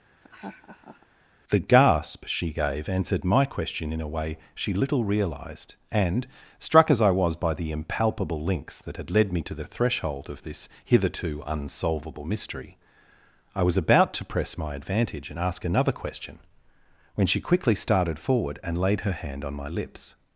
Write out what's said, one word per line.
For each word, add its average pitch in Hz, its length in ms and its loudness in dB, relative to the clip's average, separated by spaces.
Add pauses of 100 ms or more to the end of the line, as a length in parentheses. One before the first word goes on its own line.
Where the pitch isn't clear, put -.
(1500)
The 104 120 2
gasp 120 640 6
she - 240 -4
gave 76 380 -2
answered 92 340 0
my 113 220 4
question 80 480 -4
in 80 80 -4
a 78 80 -6
way 78 280 -4 (160)
she - 200 -4
little 120 320 0
realized, 80 720 -4 (180)
and, 101 340 2 (320)
struck 160 320 4
as 110 100 4
I 104 100 6
was 90 260 2
by 82 180 -2
the 82 160 -4
impalpable 80 720 -2
links 82 380 -4
that - 160 -10
had 80 160 -8
led 104 180 4
me 87 120 0
to - 120 -8
the 76 100 -8
threshold 78 640 -4
of 73 140 -10
this - 260 -4 (160)
hitherto 92 600 0
unsolvable 76 800 -4
mystery, - 540 -4 (760)
I 95 80 0
was 90 140 4
about 117 380 4
to - 100 -2
press - 340 -2
my 76 160 -4
advantage 82 560 -4
and 76 80 -8
ask 87 240 -2
another 123 300 2
question, - 480 -10 (760)
when 98 140 2
she - 100 2
quickly 120 380 2
started 87 420 2
forward 92 420 0
and 85 160 -4
laid 95 240 2
her 98 120 -2
hand 71 320 -6
on 71 100 -6
my 71 140 -6
lips. 82 480 -8 (200)